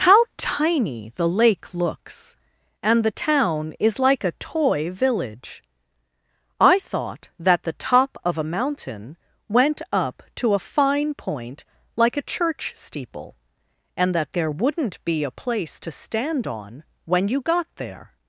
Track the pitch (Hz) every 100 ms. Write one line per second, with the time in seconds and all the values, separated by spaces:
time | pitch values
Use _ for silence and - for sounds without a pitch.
0 | 349 427 480 - - - 311 330 190 117
1 | 107 - 170 190 233 196 - 175 175 -
2 | - - - - _ _ _ _ 208 233
3 | 220 - - 302 202 156 156 - 220 214
4 | 262 269 180 - - 320 294 156 160 185
5 | 262 220 120 117 - - _ _ _ _
6 | _ _ _ _ _ _ 220 381 - 160
7 | 113 113 - - 170 175 - - - 247
8 | 269 - 175 156 156 175 269 285 - 107
9 | 110 165 _ _ _ 226 285 302 - 196
10 | 135 - - - 240 202 - - 277 285
11 | 302 285 - 139 117 143 - _ _ -
12 | 233 - - - 339 - - - - 151
13 | 123 82 78 _ _ _ _ _ _ -
14 | 185 175 151 180 160 147 247 302 240 -
15 | - 160 139 - - 233 165 - 160 -
16 | - 214 285 311 151 113 101 120 - _
17 | - 180 196 269 254 349 330 - 117 92
18 | 110 _